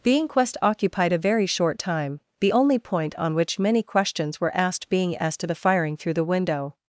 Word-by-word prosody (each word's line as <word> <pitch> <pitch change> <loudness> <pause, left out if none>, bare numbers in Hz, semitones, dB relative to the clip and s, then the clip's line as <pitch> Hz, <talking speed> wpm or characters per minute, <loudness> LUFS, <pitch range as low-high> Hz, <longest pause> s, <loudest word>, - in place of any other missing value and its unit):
The 250 +3 +5
inquest 275 -5 0
occupied 195 -4 +2
a 175 - +2
very 205 +4 +2
short 170 -3 0
time, 150 -5 -4 0.2
the 200 0 +3
only 260 +2 +4
point 165 -9 -3
on 165 -1 -2
which 170 +4 0
many 220 +3 +2
questions 165 -7 -1
were 165 -2 -1
asked 180 -1 -1
being 185 -3 0
as 160 -1 -2
to 175 - -6
the 170 - -2
firing 170 -5 +1
through 165 0 -3
the 165 0 0
window. 160 -6 -2
180 Hz, 205 wpm, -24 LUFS, 160-200 Hz, 0.2 s, The